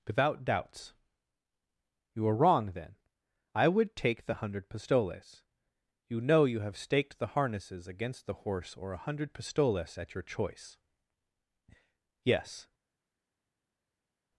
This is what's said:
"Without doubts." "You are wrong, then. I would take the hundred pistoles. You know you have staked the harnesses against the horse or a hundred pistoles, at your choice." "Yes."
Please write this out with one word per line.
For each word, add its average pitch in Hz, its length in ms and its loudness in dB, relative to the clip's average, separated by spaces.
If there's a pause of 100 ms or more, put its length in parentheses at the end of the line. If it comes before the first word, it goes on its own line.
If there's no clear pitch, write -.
"Without 135 360 0
doubts." - 500 -4 (1200)
"You 110 120 0
are 110 80 4
wrong, 127 360 4
then. 85 240 -12 (580)
I 117 140 4
would 202 300 2
take 117 280 0
the 117 100 -2
hundred 101 340 -6
pistoles. 107 760 -2 (640)
You 117 140 -4
know 151 240 6
you 117 160 0
have 104 160 -6
staked - 420 -2
the 117 160 -2
harnesses 101 520 -4
against 110 380 -8
the - 200 -8
horse 95 320 -6
or 95 160 -8
a 90 40 -8
hundred 147 380 -8
pistoles, 113 640 0
at - 160 -10
your 92 80 -8
choice." - 560 -8 (1400)
"Yes." - 460 0 (1700)